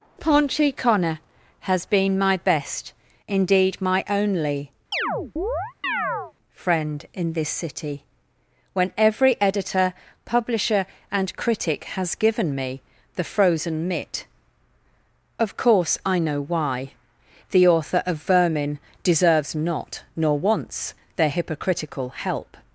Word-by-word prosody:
Paunchy 295 -1 +3
Connor 195 -12 +1 0.4
has 185 -2 0
been 195 -2 +3
my 195 0 +3
best, 170 - -1 0.3
indeed 190 -1 +3
my 185 0 +1
only, 165 -9 0 1.8
friend 155 -4 -1
in 165 -3 -3
this 155 -3 -2
city, 145 -3 -5 0.7
when 185 0 +1
every 220 +3 +4
editor, 190 -2 +2 0.3
publisher, 225 -4 +1 0.3
and 190 -2 -1
critic 205 -10 -1
has 185 -2 -3
given 215 -10 +1
me 130 0 -5 0.3
the 180 - -1
frozen 170 -3 +1
mitt. 175 -5 -4 1.1
Of 225 -4 -1
course 205 -9 +4
I 185 -2 +2
know 150 -3 0
why... 140 -4 -2 0.6
the 180 -1 +7
author 165 +1 +3
of 170 -4 0
'Vermin' 155 -4 +2 0.2
deserves 165 -4 +4
not, 160 +1 -3
nor 155 -3 +2
wants, 215 +6 -1 0.2
their 160 -3 +4
hypocritical 155 -4 -3
help. - - -5
180 Hz, 110 wpm, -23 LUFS, 155-195 Hz, 1.8 s, the